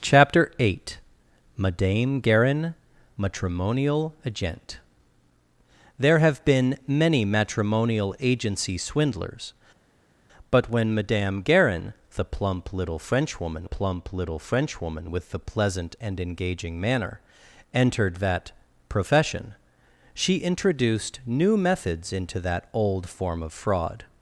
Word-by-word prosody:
CHAPTER 145 +3 +7
eight 105 -9 0 0.6
MADAME 100 +8 0
GUERIN, 135 +9 +4 0.4
MATRIMONIAL 115 - -1
AGENT 100 -8 -6 1.2
There 150 +6 +7
have 155 -4 +4
been 130 -2 +3
many 145 -2 +4
matrimonial 105 0 +1
agency 110 -8 0
swindlers, 150 +2 -3 1.0
but 125 -2 +5
when 110 -1 +1
Madame 100 -2 -1
Guerin, - - +4 0.2
the - - -2
plump 95 -1 -5
little 85 -4 -4
Frenchwoman 85 - -3
plump 95 0 -5
little 85 -4 -5
Frenchwoman 85 - -4
with 90 +1 -6
the - - -6
pleasant 95 -6 -3
and 100 -4 -6
engaging 90 -1 -6
manner, 120 +3 -1 0.5
entered 120 -7 +2
that 90 -3 -2 0.4
"profession" 125 -8 +1 0.6
she 185 - +2
introduced 155 - 0
new 175 - +3
methods 100 - -1
into 95 -1 -5
that 85 -1 -3
old 95 -5 -1
form 85 0 -5
of 80 -1 -9
fraud. - - -3
105 Hz, 105 wpm, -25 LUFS, 90-130 Hz, 1.2 s, CHAPTER